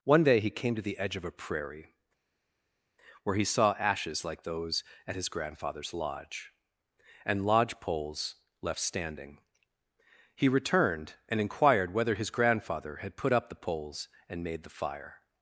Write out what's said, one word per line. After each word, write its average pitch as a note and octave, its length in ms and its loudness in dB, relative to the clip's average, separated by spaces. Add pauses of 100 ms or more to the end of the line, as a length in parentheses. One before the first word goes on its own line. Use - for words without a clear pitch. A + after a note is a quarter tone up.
One D#3 200 6
day B2+ 160 6
he G#2 100 0
came A#2+ 240 -2
to A2 80 -2
the G2 160 -6
edge G2 180 -4
of F2+ 100 -6
a F2 60 -6
prairie, D2+ 580 -8 (1300)
where G2 120 0
he G#2 80 2
saw G#2 360 4
ashes G2 440 -2
like D#2+ 200 -8
those E2 400 -4 (240)
at F#2+ 80 -8
his F2+ 140 -6
grandfather's D2+ 640 -8
lodge, D2 560 -8 (720)
and G2+ 200 0
lodge A2+ 340 4
poles D#2 560 -4 (260)
left E2+ 200 -4
standing. D2 580 -8 (960)
He C#3 140 4
returned B2+ 680 2 (140)
and G#2+ 100 0
inquired G#2 540 4
whether A2+ 220 2
his G2+ 160 -4
grandfather G#2 640 0
had - 200 -10
put C3+ 140 0
up A#2+ 180 2
the - 60 -10
poles D2+ 540 -6 (200)
and F2 140 -6
made D#2+ 220 -6
the - 120 -18
fire. C#2+ 460 -8 (180)